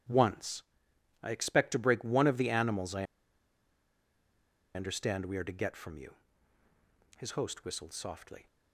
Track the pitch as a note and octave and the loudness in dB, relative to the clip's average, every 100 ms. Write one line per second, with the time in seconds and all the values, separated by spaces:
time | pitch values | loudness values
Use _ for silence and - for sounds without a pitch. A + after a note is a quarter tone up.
0 | - B2 A2+ - - - _ _ _ _ | 4 6 6 4 -8 -10 _ _ _ _
1 | _ _ - A2+ - D3 - C3+ A#2+ A#2 | _ _ -8 -4 2 2 2 2 4 4
2 | A2+ B2+ D3 B2+ B2 A2+ A#2 G2+ F2+ G2 | 4 4 4 4 2 2 2 0 -4 -4
3 | F#2+ _ _ _ _ _ _ _ _ _ | -6 _ _ _ _ _ _ _ _ _
4 | _ _ _ _ _ _ _ F#2 F#2+ - | _ _ _ _ _ _ _ -6 -6 -4
5 | A#2 F#2+ F#2 G2 F2 F2+ G#2 - - D2+ | -2 -2 -4 -4 -6 -4 -6 -6 -12 -12
6 | C2 - _ _ _ _ _ _ _ _ | -14 -18 _ _ _ _ _ _ _ _
7 | _ - B2 - A#2 - - - E2 - | _ -12 -6 -4 -4 -6 -8 -10 -10 -10
8 | G2 E2 - - - _ _ | -8 -10 -14 -18 -20 _ _